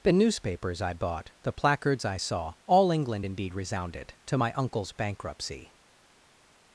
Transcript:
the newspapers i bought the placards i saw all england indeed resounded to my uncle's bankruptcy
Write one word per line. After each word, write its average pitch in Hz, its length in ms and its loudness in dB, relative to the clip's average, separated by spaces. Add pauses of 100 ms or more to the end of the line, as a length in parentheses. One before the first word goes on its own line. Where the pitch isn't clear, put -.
the 190 100 6
newspapers 98 680 2
i 90 120 -2
bought 85 360 -4 (140)
the 127 80 0
placards 143 540 0
i 98 120 -2
saw 85 380 -4 (120)
all 185 240 6
england 120 360 0
indeed 95 320 -4
resounded 90 580 -6 (120)
to 139 120 0
my 120 160 2
uncle's 120 400 -2
bankruptcy - 840 -6 (1000)